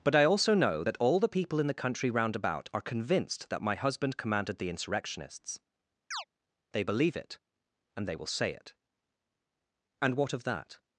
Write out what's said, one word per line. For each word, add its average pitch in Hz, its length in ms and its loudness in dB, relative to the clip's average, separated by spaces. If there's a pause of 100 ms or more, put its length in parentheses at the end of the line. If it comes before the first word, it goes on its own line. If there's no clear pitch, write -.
But 147 120 4
I 147 100 8
also 202 300 4
know 98 280 4
that 87 180 0
all 139 200 4
the 220 160 0
people 170 240 0
in 147 80 2
the 143 140 -4
country 131 280 -2
round 113 260 0
about 90 380 -2
are - 80 -2
convinced 120 680 -2
that 87 120 -4
my 104 140 0
husband 135 420 -2
commanded 104 420 -2
the 92 100 -4
insurrectionists. - 880 -8 (1120)
They 104 120 -2
believe 117 320 0
it, - 220 -12 (580)
and 107 120 -4
they 85 80 -4
will 71 160 -10
say 104 200 -2
it." - 220 -16 (1300)
"And 131 140 2
what 139 180 0
of 127 120 -6
that?" 104 340 -6 (200)